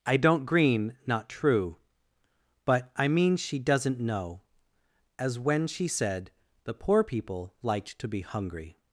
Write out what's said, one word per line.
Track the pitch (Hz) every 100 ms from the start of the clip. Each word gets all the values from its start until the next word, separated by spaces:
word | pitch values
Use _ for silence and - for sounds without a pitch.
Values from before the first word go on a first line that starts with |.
I | - 135
don't | 160 160
green' | 131 170 147 113 107 123
not | - 113 -
true,' | - 151 113 90 80 _ _ _ _ _ _ _ _
but | - 127 123
I | - 139
mean | 165 180 180
she | - 139
doesn't | 127 139 135 127
know, | 117 104 87 90 _ _ _ _ _ _ _ -
as | 131 120
when | 127 151 160
she | - 175
said | - 107 95 95 _ _ _
the | -
poor | 113 - 214
people | 220 117 - 92 90 _
liked | 117 104 - -
to | 113
be | 104
hungry. | 87 110 95 85 78 _ _